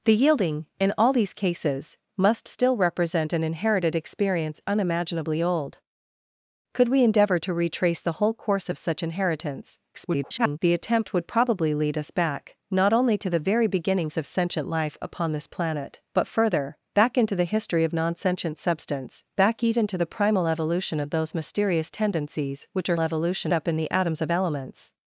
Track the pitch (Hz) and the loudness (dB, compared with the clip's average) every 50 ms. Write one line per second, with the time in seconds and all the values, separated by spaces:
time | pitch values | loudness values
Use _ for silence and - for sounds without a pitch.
0 | _ 226 220 208 262 302 311 240 196 160 151 151 156 _ _ _ 196 196 - - | _ 4 4 6 6 4 4 4 2 -2 -2 -4 -8 _ _ _ 0 0 2 2
1 | 214 254 269 254 208 165 - - 202 180 175 - - 156 135 135 - - - _ | 2 2 4 2 0 0 -2 -2 -2 -2 -2 0 0 0 0 0 -6 -10 -12 _
2 | _ _ _ - 185 202 226 - - - - - 247 254 254 208 190 175 _ - | _ _ _ 2 2 2 2 2 -4 -6 -2 0 2 2 2 2 0 0 _ 0
3 | 175 165 - 165 156 156 - 160 160 160 165 156 190 220 214 190 175 165 156 165 | -2 0 0 -2 0 0 0 0 0 -2 -2 -2 0 0 0 2 0 0 0 0
4 | - - - - 202 196 185 170 156 156 151 - _ - 202 214 190 175 165 170 | -4 -4 -4 -2 0 0 0 0 -2 -4 -6 -8 _ -2 0 0 2 0 0 -2
5 | 175 - 170 165 147 160 156 160 165 175 180 165 143 147 - _ _ _ _ _ | -2 -2 -4 -4 -2 -2 0 0 0 0 0 -2 -2 -6 -10 _ _ _ _ _
6 | _ _ _ _ _ _ _ _ _ _ _ _ _ _ _ - 247 233 254 269 | _ _ _ _ _ _ _ _ _ _ _ _ _ _ _ 2 2 4 4 4
7 | 254 226 202 208 208 202 190 170 - - 175 170 170 170 - - 190 175 170 - | 4 6 6 4 4 4 2 0 0 -2 0 0 0 0 0 0 0 0 0 0
8 | - 175 160 - 208 220 226 - - - 196 196 - - 165 - - 175 160 - | -2 -4 0 2 0 0 0 -2 -2 -2 -2 0 -2 -4 -6 -4 -2 -4 -2 -2
9 | 180 165 160 185 196 180 160 151 - 151 135 135 - - - _ _ _ _ - | -4 -4 -2 0 0 0 0 -2 -4 -6 -6 -6 -10 -12 -12 _ _ _ _ -10
10 | - - 170 143 139 - - - 147 147 147 151 - 170 170 170 - - 233 226 | -4 -2 -2 -2 -2 -4 0 0 0 0 0 0 2 2 2 2 0 0 0 0
11 | 220 - - 180 170 - - 226 247 247 214 170 165 156 151 147 151 151 151 151 | 0 0 -2 -2 -2 0 0 0 2 2 2 0 0 0 0 0 0 0 -2 -4
12 | 151 - _ 190 170 156 143 - _ - - _ _ _ 185 185 190 202 220 233 | -6 -4 _ -2 -2 0 -2 -6 _ -16 -20 _ _ _ 0 2 4 4 4 4
13 | 262 247 214 202 - 185 170 165 151 190 214 233 233 196 180 180 160 196 190 190 | 4 2 2 0 0 0 0 0 0 0 2 2 2 2 0 0 0 0 0 0
14 | 160 151 - 165 147 - - 190 180 175 - 165 139 - 165 160 156 151 - - | 0 -2 -2 -4 -4 -2 -2 -2 -2 0 -2 -4 -4 -2 -2 -2 -2 -4 -4 -8
15 | - 170 - - 170 160 151 151 - - - - 170 165 156 151 139 - - - | -12 -12 -6 -4 -2 -2 -2 -4 -6 -8 -6 -4 -4 -2 -2 -4 -6 -8 -14 -20
16 | _ _ _ 190 - - - 226 226 220 185 151 139 143 - _ _ _ _ 202 | _ _ _ 0 0 0 0 0 2 2 2 0 -2 -4 -10 _ _ _ _ 2
17 | 220 247 - 254 226 214 196 175 180 170 208 214 - - - 165 165 156 170 165 | 2 4 4 0 0 2 2 0 0 0 0 -4 -2 0 0 0 0 2 0 -2
18 | 160 170 170 - - 185 180 - - 165 156 - - 180 170 - - - 151 135 | -2 -2 -4 -2 -2 -2 -2 0 -4 -6 -6 -2 -2 -2 -2 -2 -4 -6 -6 -6
19 | 131 - - - _ _ _ - 185 214 226 - 233 226 220 233 214 202 - 170 | -6 -8 -10 -12 _ _ _ 2 2 2 2 0 -2 0 2 0 0 0 0 -2
20 | 175 - - - 202 214 220 190 170 165 160 160 160 160 170 180 185 - 165 151 | -2 -4 -2 0 0 2 2 2 2 0 0 0 0 -2 0 -2 -2 -2 -2 -2
21 | 143 147 165 160 160 156 - 165 151 - - - 208 202 175 160 160 - - - | -2 -2 -2 -2 -2 -2 -4 -6 -6 -4 -2 -2 0 2 0 0 -2 -4 -4 -2
22 | 214 208 180 160 147 147 - 160 143 139 139 - - _ _ 185 175 - 175 165 | -2 0 0 -2 -4 -4 -4 -4 -4 -4 -4 -8 -12 _ _ -4 0 0 0 2
23 | 160 160 160 156 165 175 185 - - 160 180 160 _ 175 160 156 160 - - 185 | 2 0 0 0 0 0 -2 -2 0 0 0 0 _ 0 0 0 -2 0 0 0
24 | 185 170 160 - 165 151 170 180 190 170 151 139 131 - - - - - _ _ | 0 0 0 -2 0 0 0 0 0 0 -2 -4 -6 -8 -10 -12 -12 -12 _ _
25 | _ _ | _ _